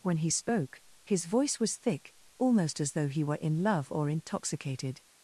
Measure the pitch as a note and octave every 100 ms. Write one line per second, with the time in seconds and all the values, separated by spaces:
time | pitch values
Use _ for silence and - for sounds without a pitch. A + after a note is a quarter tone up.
0 | F#3+ E3 E3 - - A#3 C3+ - - -
1 | - F#3+ E3+ A3+ C#4+ - A3 - A#3+ C#3+
2 | - - - - B3+ A3+ D#3+ - D3 E3
3 | D3 D3 D3 D3 D#3+ D#3 G3+ F3+ C3+ D#3+
4 | D3 D#3 - F#3 - D3+ C#3+ C3 C3+ C3
5 | _ _